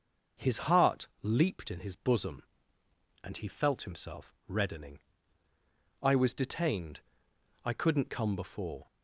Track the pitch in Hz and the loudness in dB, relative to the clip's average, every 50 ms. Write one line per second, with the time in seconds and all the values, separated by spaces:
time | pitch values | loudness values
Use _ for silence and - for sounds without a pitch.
0 | _ _ _ _ _ _ _ _ - 131 117 - - - 170 180 160 117 - - | _ _ _ _ _ _ _ _ 0 0 0 0 0 4 6 6 6 6 4 0
1 | - _ _ _ - 104 113 127 175 190 - - - - 92 82 92 98 92 _ | -14 _ _ _ -2 0 4 4 4 2 2 -6 -10 -8 -8 -6 -6 -8 -8 _
2 | _ 127 123 107 - 90 69 - - _ _ _ _ _ _ _ _ _ _ _ | _ 2 2 2 0 -4 -8 -8 -16 _ _ _ _ _ _ _ _ _ _ _
3 | _ _ _ _ - 107 95 - - 101 - - 147 147 135 - - - 87 - | _ _ _ _ -12 -10 -10 -8 -8 -8 -4 0 0 0 0 -2 -6 -4 -2 -2
4 | - - 80 82 - - _ _ _ - 95 107 101 95 85 78 73 69 73 76 | -2 -2 -6 -12 -14 -18 _ _ _ -4 0 0 0 0 -2 -10 -10 -12 -14 -18
5 | _ _ _ _ _ _ _ _ _ _ _ _ _ _ _ _ _ _ _ _ | _ _ _ _ _ _ _ _ _ _ _ _ _ _ _ _ _ _ _ _
6 | - 135 139 131 127 120 - - - - - - 175 156 113 92 82 78 73 - | 0 2 4 4 4 2 2 0 -2 -2 -2 -2 0 0 0 -2 -4 -8 -10 -14
7 | _ _ _ _ _ _ _ _ _ _ _ _ _ 120 120 - - 165 151 143 | _ _ _ _ _ _ _ _ _ _ _ _ _ -4 -2 2 2 2 4 2
8 | 127 - - - 113 107 101 92 92 - - - 95 85 73 67 67 _ _ _ | 0 0 -2 0 0 0 0 0 -4 -6 -6 -6 -4 -4 -6 -8 -10 _ _ _